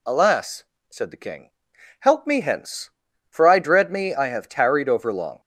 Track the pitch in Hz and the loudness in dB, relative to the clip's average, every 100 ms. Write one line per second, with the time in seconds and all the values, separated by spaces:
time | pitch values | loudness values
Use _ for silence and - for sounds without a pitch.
0 | - 131 202 139 - - _ _ _ - | -4 2 2 2 -4 -16 _ _ _ -10
1 | 95 - 101 76 62 _ _ _ - _ | -10 -10 -14 -14 -18 _ _ _ -20 _
2 | 269 294 - 285 147 95 - - - _ | 2 2 0 -4 -2 -6 -8 -16 -16 _
3 | _ _ _ - 160 185 151 185 175 196 | _ _ _ 4 4 4 4 2 2 -4
4 | 190 147 135 117 - - 127 147 135 117 | -6 -4 -4 -6 -8 0 0 2 0 -2
5 | 117 95 80 60 | -2 -6 -8 -10